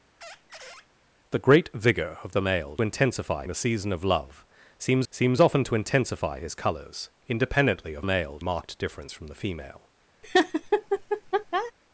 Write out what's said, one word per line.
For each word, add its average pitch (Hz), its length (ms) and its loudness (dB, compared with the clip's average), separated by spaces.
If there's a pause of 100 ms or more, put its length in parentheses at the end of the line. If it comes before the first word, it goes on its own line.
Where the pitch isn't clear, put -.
(1300)
The 117 80 0
great 143 340 6
vigour 85 500 2
of 95 80 -12
the 101 100 2
male 85 400 0
intensify 101 680 0
the 87 60 -6
season 104 400 -2
of 85 100 -4
love 82 400 0 (320)
seems 131 320 0
seems 123 340 2
often 147 240 6
to - 100 -2
intensify 101 640 -2
his 78 160 -8
colours, 73 540 -6 (200)
independently 117 680 0
of 73 120 -6
male 82 360 -2
marked 85 380 -4
difference 80 340 -8
from - 180 -14
the 71 60 -14
female. 78 560 -8 (2000)